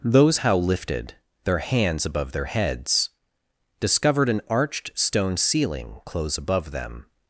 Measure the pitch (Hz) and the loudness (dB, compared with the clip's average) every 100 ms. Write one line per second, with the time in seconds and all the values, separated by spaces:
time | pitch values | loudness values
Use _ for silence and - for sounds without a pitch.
0 | 120 127 151 156 127 95 90 92 - 65 | 6 6 6 4 2 2 2 0 0 -6
1 | 58 - _ _ - 85 - 127 98 78 | -6 -18 _ _ -2 -2 0 0 2 0
2 | 82 73 69 71 69 113 92 62 60 - | -2 -4 -4 -6 -4 -2 -2 -4 -2 -2
3 | - _ _ _ _ _ _ _ 107 - | -2 _ _ _ _ _ _ _ -2 2
4 | 151 143 127 107 - 117 147 - - - | 2 2 2 0 0 -2 -2 -4 -10 -6
5 | - 107 95 90 - 156 120 71 60 58 | -2 0 0 0 0 0 0 -4 -8 -14
6 | - 87 78 73 71 95 78 69 58 58 | -8 -4 -4 -4 0 -2 0 -8 -8 -12
7 | - _ | -18 _